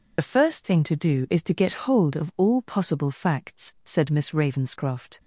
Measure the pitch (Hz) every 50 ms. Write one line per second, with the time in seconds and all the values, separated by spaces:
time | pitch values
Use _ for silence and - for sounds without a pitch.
0 | _ _ _ - 143 - - 247 294 320 320 - _ - 185 160 147 - 160 151
1 | - 165 143 131 127 - - 165 - - 190 - 190 180 - - - - 269 233
2 | 175 143 131 156 156 165 _ - 185 214 247 254 - - - 202 185 - 160 143
3 | 147 143 135 - - 180 151 127 - - _ - - - - - _ - - 170
4 | 151 139 151 147 143 - - 156 151 139 127 135 131 - - - - 135 127 120
5 | - - - - _